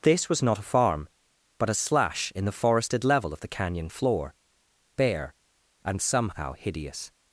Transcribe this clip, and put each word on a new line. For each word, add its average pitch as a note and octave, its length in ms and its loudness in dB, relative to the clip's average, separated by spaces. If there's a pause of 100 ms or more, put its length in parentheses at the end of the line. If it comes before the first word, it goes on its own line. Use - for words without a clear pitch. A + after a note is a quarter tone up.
This D#3+ 240 4
was E3+ 140 0
not A2+ 160 2
a G#2 100 -12
farm, F2 420 2 (500)
but A2 100 2
a G#2+ 60 0
slash - 580 0
in F#2+ 120 -4
the G2+ 80 0
forested A2+ 500 2
level B2 300 2
of - 80 -12
the - 80 -10
canyon F2 400 -4
floor, F2 460 -2 (600)
bare F2 400 -2 (500)
and F#2+ 160 -2
somehow F#2+ 520 -2
hideous. D2+ 580 -10 (220)